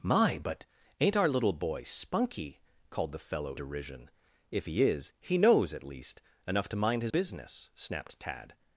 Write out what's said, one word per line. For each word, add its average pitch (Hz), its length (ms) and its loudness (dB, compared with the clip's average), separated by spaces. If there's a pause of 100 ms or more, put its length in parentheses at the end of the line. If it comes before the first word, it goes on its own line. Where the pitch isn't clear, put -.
"My, 147 360 4
but 80 260 -4 (340)
ain't 196 160 4
our 190 140 4
little 120 240 4
boy 78 300 -2
spunky!" - 760 -2 (300)
called 82 220 -2
the 71 80 -8
fellow 73 360 -4
derision. 69 560 -8 (420)
"If 101 140 -2
he 80 160 0
is, 90 400 2
he 180 160 0
knows, 165 380 6
at 69 80 -10
least, 67 400 -12 (240)
enough 98 220 0
to 104 80 -2
mind 113 260 2
his 117 100 -2
business," 113 680 -4
snapped - 440 -8
Tad. 60 360 -10 (220)